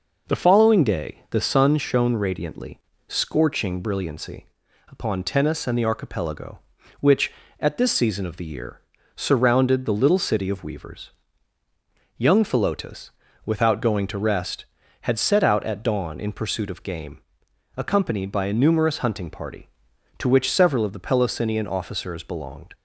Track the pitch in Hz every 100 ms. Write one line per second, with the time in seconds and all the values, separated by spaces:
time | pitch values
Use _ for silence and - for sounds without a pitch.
0 | _ _ _ 143 180 202 220 214 120 85
1 | 67 - _ 110 - 135 139 151 - 127
2 | 120 113 98 87 85 - - - _ _
3 | _ - - 156 156 - 98 90 104 98
4 | 87 73 - - _ _ _ _ _ -
5 | 113 95 90 139 147 156 - 120 113 110
6 | 123 - 82 78 - - _ _ _ _
7 | 143 139 - - - _ 151 - 247 -
8 | 113 101 92 85 82 67 62 - _ _
9 | _ - - 131 123 123 127 131 127 104
10 | 139 180 - 104 95 95 78 71 - -
11 | - _ _ _ _ _ _ _ _ _
12 | _ _ 120 208 214 123 98 73 - -
13 | - _ _ _ - 104 113 107 117 104
14 | 98 101 107 98 87 - - _ _ _
15 | - 113 - 208 147 104 - 101 117 104
16 | 85 76 104 - 110 - 98 90 - 85
17 | 76 73 _ _ _ _ _ - - 202
18 | 185 107 98 104 98 110 147 165 160 -
19 | 120 104 87 - 76 - - _ _ _
20 | _ _ 127 131 - - 175 131 104 101
21 | - 127 123 - 113 110 107 95 - 92
22 | 92 82 - 85 69 73 78 -